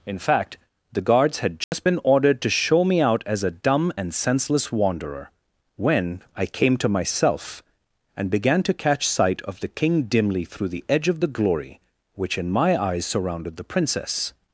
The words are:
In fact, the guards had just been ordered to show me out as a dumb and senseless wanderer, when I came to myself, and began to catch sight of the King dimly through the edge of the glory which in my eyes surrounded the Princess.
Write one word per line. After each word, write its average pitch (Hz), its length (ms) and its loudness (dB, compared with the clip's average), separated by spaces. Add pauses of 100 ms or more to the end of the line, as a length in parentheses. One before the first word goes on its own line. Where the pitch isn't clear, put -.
In 98 140 -8
fact, 127 380 0 (340)
the 101 100 -2
guards 123 380 4
had 87 200 -4
just - 260 -8
been 180 200 2
ordered 139 380 4
to 120 80 0
show 165 340 2
me 185 180 2
out 113 260 2
as 104 160 -2
a 92 80 0
dumb 139 440 0
and 90 200 -6
senseless 135 560 0
wanderer, 82 600 -2 (440)
when 98 480 0 (120)
I 95 120 -2
came 131 320 2
to 127 100 0
myself, 95 760 -2 (520)
and 98 160 -4
began 123 320 2
to 190 100 0
catch - 340 0
sight 95 360 2
of 95 180 -10
the 98 80 -6
King 160 340 0
dimly 101 420 2
through 95 240 -6
the 85 200 -6
edge 151 200 2
of 165 120 -2
the 165 80 0
glory 87 540 -2 (340)
which 95 240 -4
in 87 100 -4
my 127 320 2
eyes 90 240 -2
surrounded 85 520 -4
the 90 60 -12
Princess. - 720 -4 (200)